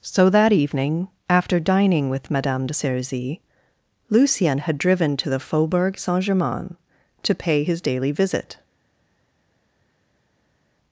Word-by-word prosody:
So 185 -1 +3
that 210 +2 +5
evening, 150 +1 0 0.2
after 180 0 +3
dining 185 -5 +2
with 135 0 -6
Madame 135 -2 -1
de 140 - -5
Serizy, 130 0 -4 0.7
Lucien 215 - +3
had 150 -1 -3
driven 170 -4 +1
to 140 - -2
the 135 0 -1
Faubourg 175 +6 0
Saint 180 0 -1
Germain 185 -2 -2 0.5
to 200 - +2
pay 150 -6 0
his 165 +2 -2
daily 130 -3 -2
visit. 195 +6 -2
160 Hz, 120 wpm, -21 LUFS, 140-185 Hz, 0.7 s, that